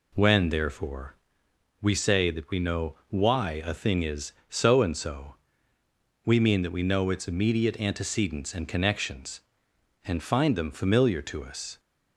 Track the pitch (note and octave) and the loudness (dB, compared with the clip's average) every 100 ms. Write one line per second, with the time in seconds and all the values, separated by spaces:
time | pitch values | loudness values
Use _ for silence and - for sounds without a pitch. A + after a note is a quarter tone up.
0 | _ - G2+ G#2+ E2+ D#2 D#2 - D2 C2+ | _ 2 4 6 2 0 -2 -6 -10 -10
1 | C2 _ _ _ _ _ _ _ G#2 F#2+ | -14 _ _ _ _ _ _ _ 0 2
2 | - G2 F2+ E2 - F#2 F2 E2+ D#2+ - | 2 4 2 -2 -6 -2 -2 -2 -4 -8
3 | _ G2+ G#2+ C3 F#2 D#2 D#2+ D#2+ A2+ F2+ | _ 0 2 2 -2 -4 -6 -2 0 0
4 | D#2+ D2+ D2+ _ _ - A#2+ C3 G2 D#2 | -2 -6 -10 _ _ 0 4 4 4 -2
5 | D#2+ C#2 C#2+ - _ _ _ _ _ _ | -8 -8 -14 -20 _ _ _ _ _ _
6 | _ _ - A#2 A2+ G2+ F2 F2 F#2 G2 | _ _ 2 4 6 4 0 -2 0 0
7 | F#2+ F#2 - F2 A2 A2+ A2+ G2+ G#2 F#2+ | 0 -2 -4 0 0 2 0 0 -4 -4
8 | F#2+ - F#2+ D2+ C#2 F2+ D#2+ F2 G2 G#2+ | -4 -2 -2 -4 -8 -8 -4 0 0 0
9 | - C2+ - - _ _ _ _ _ _ | -6 -10 -14 -16 _ _ _ _ _ _
10 | - E2+ - B2 D#3 F#2 D#2 D2 F#2+ A2+ | -6 -6 -2 0 2 0 -4 -2 2 4
11 | C3 E2 C#2+ D#2 B1+ - - - _ _ | 4 0 -6 -10 -10 -14 -14 -16 _ _
12 | _ | _